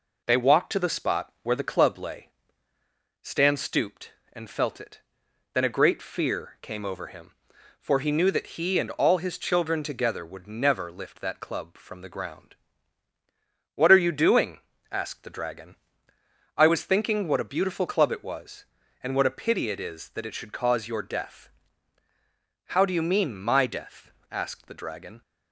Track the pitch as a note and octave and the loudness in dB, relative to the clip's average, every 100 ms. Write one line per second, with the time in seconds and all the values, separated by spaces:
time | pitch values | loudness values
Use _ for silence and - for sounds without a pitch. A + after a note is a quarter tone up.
0 | _ _ - B2 B2 D#3 - G3 E3+ - | _ _ 0 2 6 4 4 -2 -2 -2
1 | G#2 E2+ - _ A#2 B2 C3 - C3 - | 0 0 -2 _ -4 -2 -4 0 0 0
2 | F2 D#2+ - _ _ _ _ _ _ _ | -10 -10 -16 _ _ _ _ _ _ _
3 | _ _ - - C#3+ C#3+ - D3+ G#2 _ | _ _ -6 2 4 2 -2 -2 -2 _
4 | - _ _ A2+ A2+ - A#2+ - - - | -20 _ _ -16 -12 -2 -2 -2 -18 -18
5 | _ _ _ _ _ B2+ B2+ B2 D#3 D#3 | _ _ _ _ _ -2 0 4 2 2
6 | - - D3 F#2+ D#2+ - - G#2+ G2+ F2+ | -8 -2 -2 -2 -6 -18 -10 -6 -6 -6
7 | F2 F2 E2 _ _ _ - _ - C3+ | -10 -14 -18 _ _ _ -20 _ 0 2
8 | D3 D3+ F#3+ D#3 - - F3 F#3 A2+ - | 2 2 2 2 -4 -6 -2 -2 -2 2
9 | C#3+ F3 F3+ - - F3+ D#3 D#3+ D3+ A#2+ | 2 2 0 -6 0 0 2 -2 -4 -2
10 | A#2+ F#2 E2 F#2 G2 A2 C#3 G#2+ F2 F2+ | -2 -2 -8 -12 -10 0 0 0 -4 -8
11 | F2+ - F#2+ - - G2+ E2 - - F#2 | -12 -8 -8 -8 -8 -8 -8 -18 -16 -14
12 | F2+ F#2 F2+ D#2+ _ - _ _ _ _ | -10 -8 -8 -10 _ -20 _ _ _ _
13 | _ _ _ _ _ _ _ - E3 F#3+ | _ _ _ _ _ _ _ 2 8 8
14 | F3 C#3+ E3 A#3 G#2 E2 _ _ _ G#2+ | 6 2 4 4 2 -10 _ _ _ -6
15 | F2 - F2+ F2 D#2+ D#2+ E2+ - _ _ | -6 -10 -12 -8 -8 -8 -16 -20 _ _
16 | _ _ _ _ _ - D#3 E3 - G3 | _ _ _ _ _ 4 4 4 2 0
17 | G#3+ G#3 F3 C3+ G#2+ D3 F#3+ - F3 - | 2 -2 0 -2 0 -2 -2 -2 -2 4
18 | C#3+ A2 G2 E2 E2 - _ _ _ _ | 2 2 -6 -8 -10 -20 _ _ _ _
19 | B2+ C3+ C3 - - G#3+ A#2 G2 F2+ E2 | -2 2 2 0 -2 0 -2 -4 -8 -10
20 | - - A2 - A2 - B2 B2 A2 A2+ | -10 -8 -8 -10 -12 -2 0 0 0 -6
21 | G2 G2 - - - _ _ _ _ _ | -4 -6 -6 -16 -20 _ _ _ _ _
22 | _ _ _ _ _ _ - F#3 F#3+ F3 | _ _ _ _ _ _ -2 2 2 2
23 | E3 G3 D#3+ G2 G#2 C3+ C3 E2 - - | 0 0 -2 -4 0 2 2 -4 -10 -20
24 | - _ _ G#2+ F2 - _ D#2 E2 D#2+ | -20 _ _ -6 -6 -10 _ -10 -10 -10
25 | F2+ A2+ _ _ _ | -14 -18 _ _ _